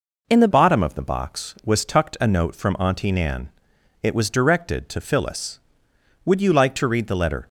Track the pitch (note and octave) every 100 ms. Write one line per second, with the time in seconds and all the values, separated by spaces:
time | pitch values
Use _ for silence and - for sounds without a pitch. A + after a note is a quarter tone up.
0 | _ _ _ A#3 A#3 C3 F3 C#3+ D2+ -
1 | C#2 B1+ C2 - - - - G#2+ - D3+
2 | - - A#2 F#2+ E2 - G#2 F#2+ F#2 F2+
3 | G2+ F#2 D#2 B1+ B1+ _ _ _ _ _
4 | A2 A2+ A2 B2+ C3 F3 - C2 C2+ -
5 | - C#3 B1 - - - _ _ _ _
6 | _ _ - G3 G3 D3+ C3 - C3 A#2
7 | G#2 F#2 E2 C2+ -